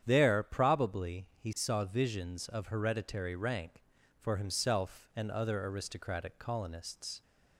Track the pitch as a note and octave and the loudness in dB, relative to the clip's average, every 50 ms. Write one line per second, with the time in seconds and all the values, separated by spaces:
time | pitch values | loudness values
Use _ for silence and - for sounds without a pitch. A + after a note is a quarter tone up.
0 | - A#2 B2 C#3+ D3+ B2 G2+ G#2 G#2 _ - - B2+ C3+ D#3+ D3 B2+ G2+ G2+ G2 | 4 6 6 8 8 8 6 4 2 _ 0 2 4 4 6 4 2 0 0 -2
1 | F2+ F2 F2 F#2 F#2 - _ _ - A2+ G#2 - - - A#2 G#2+ G2+ F#2 G2 A#2+ | -4 -2 -4 -6 -10 -12 _ _ -6 -4 -4 -2 -2 0 0 0 0 0 0 0
2 | C3+ B2 G#2+ G2 F2 F2 F2+ F2+ - - - A2 G2 - A2+ A2 G#2 A2+ A2 A2 | 0 0 0 -4 -4 -4 -6 -8 -8 -6 -6 -6 -4 -2 -2 0 0 2 0 0
3 | G2+ - - G#2 F2+ F2+ F2+ F2 G#2 B2 B2+ G2 E2 E2 _ - _ _ _ _ | -4 -4 -4 -4 -2 -2 -4 -2 -2 -2 -2 -2 -4 -8 _ -20 _ _ _ _
4 | _ _ _ _ - A2+ G#2+ G2 G2+ G2 - - - C3 A2+ G2 F#2 - - - | _ _ _ _ -2 -2 0 0 -2 -2 -2 0 2 2 2 2 2 -2 -6 -18
5 | - _ _ A2+ G#2+ G#2+ G2 G#2+ A2+ A2+ G#2+ G2 G2 G2 G2 G2 - - - F#2 | -20 _ _ -6 -4 -4 -2 -2 0 0 0 0 -2 -2 -4 -4 -6 -6 -10 -10
6 | - - F#2 F2 - F2+ - _ - - A#2+ A2+ G2+ F2 E2 E2 - - - _ | -6 -4 -4 -4 -4 -8 -12 _ -6 -4 -4 -2 -4 -4 -8 -8 -10 -12 -12 _
7 | - - - - _ _ _ _ _ _ _ | -10 -10 -10 -10 _ _ _ _ _ _ _